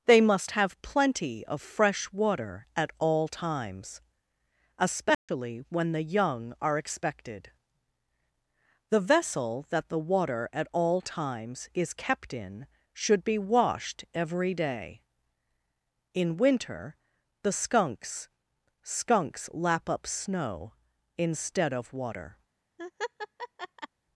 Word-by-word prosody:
They 230 -2 +12
must 205 -4 +4
have 200 -5 +2
plenty 220 - +1
of 150 -2 -5
fresh 205 -2 +2
water 180 - -1
at 160 -2 +1
all 160 0 +3
times; 135 - -6 0.8
especially 155 - 0
when 170 -1 0
the 155 -1 -1
young 155 - 0
are 150 -1 +1
expected. 145 - -6 1.4
The 220 - +6
vessel 150 - +2
that 160 -2 -1
the 165 - -1
water 160 -8 0
at 155 +3 -3
all 170 +1 +3
times 130 -8 -6
is 175 -3 -1
kept 265 - -2
in 105 +1 -10 0.2
should 210 -5 +3
be 220 +2 +1
washed 220 +3 +2
every 175 +2 -1
day. 140 - -4 1.1
In 170 -3 0
winter 260 +1 +2 0.5
the 200 -1 +2
skunks - - +1 0.6
skunks - - +1
lap 165 0 +1
up - - -3
snow 185 -8 -4 0.4
instead 165 -1 0
of 120 -1 -6
water. 120 -9 -8
165 Hz, 105 wpm, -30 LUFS, 130-190 Hz, 1.4 s, They